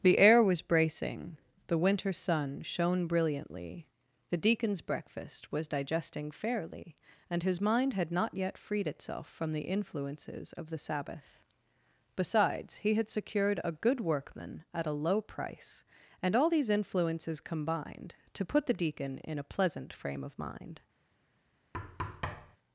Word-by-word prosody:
The 185 -1 +8
air 225 +4 +11
was 185 -6 +4
bracing, 160 0 +1 0.3
the 170 - +2
Winter 195 +3 +3
sun 160 -6 +1
shone 175 +1 +1
brilliantly, 155 - -2 0.5
the 175 - +2
Deacon's 215 +1 +3
breakfast - - -6
was 155 +1 -2
digesting 150 +1 -3
fairly, 175 -4 -5 0.3
and 175 -1 -1
his 185 -1 +1
mind 235 +6 +3
had 175 -4 0
not 180 +6 0
yet 190 0 -3
freed 210 -1 -2
itself - - -6
from 160 -1 -5
the 155 -1 -2
influences 150 -7 -5
of 165 -2 -10
the 160 - -4
Sabbath. 145 -2 -6 0.8
Besides, 200 +1 +2
he 210 +1 +2
had 220 0 +1
secured 205 -2 +1
a 170 - -1
good 230 - +2
workman 160 -3 -4
at 165 -1 -3
a 155 - -1
low 160 +7 +2
price, 215 - -9 0.4
and 185 +2 +2
all 300 +7 +5
these 305 -7 +3
influences 165 -6 0
combined 165 +2 -5 0.2
to 195 - -2
put 295 +9 +2
the 245 - +3
Deacon 140 -7 -3
in 155 -2 -5
a 140 - -5
pleasant 185 +2 -1
frame 70 -1 -6
of - - -12
mind. - - -9
175 Hz, 145 wpm, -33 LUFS, 155-205 Hz, 0.8 s, air